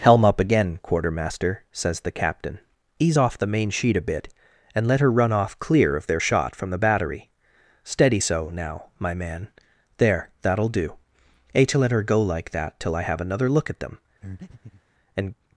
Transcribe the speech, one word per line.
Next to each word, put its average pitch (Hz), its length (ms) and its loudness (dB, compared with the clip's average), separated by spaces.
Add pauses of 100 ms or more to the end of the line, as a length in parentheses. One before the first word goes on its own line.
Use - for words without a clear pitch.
Helm 117 240 8
up 101 140 4
again, 95 420 0
quartermaster," 82 880 -4
says - 280 -4
the - 120 -8
captain." - 460 -6 (400)
Ease 156 220 2
off 127 200 2
the - 80 -2
main 107 240 -2
sheet 110 280 0
a - 40 0
bit, - 280 -6 (440)
and 110 140 -2
let 131 140 2
her 139 100 4
run 117 220 2
off 98 260 -2
clear 92 380 2
of 80 100 -8
their 82 140 0
shot 78 360 -2
from 98 140 -8
the 92 80 -4
battery. 90 540 -2 (520)
Steady, 131 360 2
so, 82 340 -2
now, 80 360 -8 (120)
my 87 160 -4
man; 87 360 -8 (480)
there, 101 320 2 (120)
that'll 104 260 0
do; 90 260 -4 (600)
a 135 120 6
to 143 120 -2
let 123 140 2
her 113 100 2
go 107 180 2
like 85 300 -2
that 78 300 -6
till 82 160 -2
I 85 60 -2
have 80 180 -4
another 98 280 -2
look 147 220 0
at - 80 -10
them." - 220 -12 (1160)
and 98 200 -6 (220)